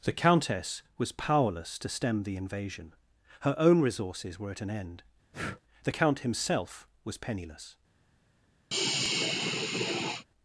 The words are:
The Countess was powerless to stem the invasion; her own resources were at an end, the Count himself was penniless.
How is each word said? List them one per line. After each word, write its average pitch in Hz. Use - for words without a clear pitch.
The -
Countess 143
was 120
powerless 113
to -
stem 110
the 98
invasion; 92
her 139
own 170
resources 95
were 101
at 98
an 101
end, 90
the 131
Count 139
himself 120
was 110
penniless. 87